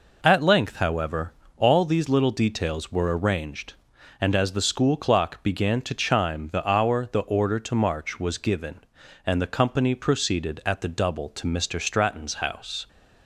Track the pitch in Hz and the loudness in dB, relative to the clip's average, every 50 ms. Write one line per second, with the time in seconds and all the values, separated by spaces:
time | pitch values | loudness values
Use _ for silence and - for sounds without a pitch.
0 | _ _ _ _ - 156 190 170 143 175 208 185 110 - - - - 82 82 82 | _ _ _ _ 4 4 4 6 6 4 4 4 4 -2 -2 -2 0 0 0 0
1 | 80 78 82 80 82 87 _ _ _ - _ - 110 120 143 175 180 151 165 165 | -2 -2 -2 -4 -4 -6 _ _ _ -20 _ 2 4 4 6 4 4 2 0 0
2 | 151 131 135 139 135 131 110 110 113 110 107 - 92 80 78 78 - - - 90 | 2 2 2 2 2 2 2 2 0 0 0 -2 -4 -4 -4 -6 -8 -4 -2 0
3 | 87 87 85 85 92 104 98 85 78 76 71 - - - - _ _ _ _ _ | 0 0 0 2 2 0 0 0 -4 -8 -10 -12 -14 -16 -20 _ _ _ _ _
4 | - - - _ 98 98 98 98 98 95 95 101 - - - - 127 135 151 151 | -20 -20 -6 _ 0 2 2 2 0 0 -2 -2 -2 -2 0 2 2 2 2 0
5 | - - 113 98 82 - - - _ 104 90 - 104 101 113 127 - - 117 - | 4 4 4 4 4 0 -6 -4 _ -2 0 0 0 0 0 -2 -2 -6 -6 -6
6 | - - 131 110 92 82 80 78 78 78 85 92 - 101 98 104 110 117 120 123 | 0 2 2 2 2 0 -4 -6 -8 -4 -4 -4 0 2 2 2 2 2 0 -2
7 | 123 120 - 107 - - 104 101 104 98 107 110 - - 123 113 110 95 78 78 | -4 -2 -2 -4 -2 0 0 0 2 0 -2 -4 -4 -2 0 2 2 2 0 -2
8 | - - - - 90 87 85 - - 110 101 80 82 76 78 - _ _ _ _ | -6 -10 -8 -4 -4 -4 -4 -2 -2 -2 -2 -2 -4 -10 -12 -14 _ _ _ _
9 | - - - - _ 92 92 90 90 - - - 127 123 - 143 127 127 127 123 | -20 -20 -20 -6 _ 0 2 2 0 -2 2 0 0 2 2 0 0 0 0 0
10 | - - 143 - - - 98 87 80 80 78 - - 98 98 - - 87 82 - | 0 -2 0 0 0 -2 -2 -2 -2 -4 -8 -4 -4 -4 -4 -4 -6 -6 -2 0
11 | 98 90 82 78 73 73 _ - - 87 82 87 - - - 85 - - - 107 | 0 0 0 -4 -10 -10 _ -6 -4 -2 -2 -2 -4 -4 -6 -6 -6 -2 0 0
12 | 104 104 - 73 76 76 - - - - - - - - - - - _ _ - | 0 0 -2 -6 -10 -10 -6 -6 -6 -6 -6 -10 -14 -12 -12 -12 -12 _ _ -20
13 | _ _ _ _ _ | _ _ _ _ _